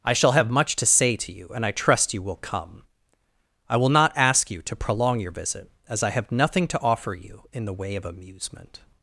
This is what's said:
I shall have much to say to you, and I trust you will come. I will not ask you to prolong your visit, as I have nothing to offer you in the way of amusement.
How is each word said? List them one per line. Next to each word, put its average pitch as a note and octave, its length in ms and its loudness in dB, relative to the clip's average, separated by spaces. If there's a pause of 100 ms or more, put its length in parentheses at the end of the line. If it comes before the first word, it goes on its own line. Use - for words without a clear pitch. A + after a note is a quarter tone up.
I A#2+ 100 2
shall C3 180 6
have B2+ 180 4
much C#3 280 2
to - 80 -4
say B2 320 4
to - 140 -10
you, F2+ 220 -18
and A2+ 120 -4
I G#2 60 0
trust - 420 2
you G#2 80 -6
will F#2 140 -8
come. - 480 -10 (840)
I A#2+ 80 2
will B2+ 120 4
not D3+ 260 4
ask C3 340 2
you E2+ 140 -10
to - 120 -8
prolong A#2+ 440 -2
your F2+ 120 -6
visit, F2 400 -10 (160)
as A2 160 -4
I G#2+ 60 0
have A2 220 -4
nothing D#3 380 0
to - 120 -4
offer A2+ 320 -2
you F#2+ 300 -16 (100)
in A#2 120 -6
the G2+ 80 -6
way G2 220 -6
of G2 100 -6
amusement. F#2 760 -14 (220)